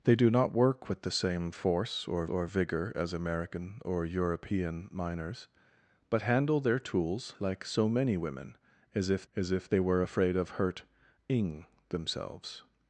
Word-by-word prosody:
They 120 - +8
do 120 -1 +7
not 125 +2 +5
work 130 +2 +3
with 100 - -4
the 90 - -3
same 90 -2 0
force 90 +5 0
or 85 -1 -1
or 90 -1 0
vigor 85 +2 -1
as 85 0 -2
American 85 +4 -4
or 90 -2 -1
European 90 +1 -2
miners, 85 -3 -6 0.6
but 115 -1 +2
handle 140 +7 +4
their 125 -1 +3
tools 95 0 -2
like 95 -1 -3
so 110 -1 +2
many 120 -3 +3
women, 70 -5 -7 0.4
as 95 -2 0
if 95 -1 +1
as 95 -4 -2
if 95 -1 -1
they 100 - +4
were 90 0 +3
afraid 90 0 +2
of 90 -1 0
hurt 95 -3 -1 0.5
ing 90 - -1 0.2
themselves. 80 -3 -5
90 Hz, 165 wpm, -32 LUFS, 85-110 Hz, 0.6 s, They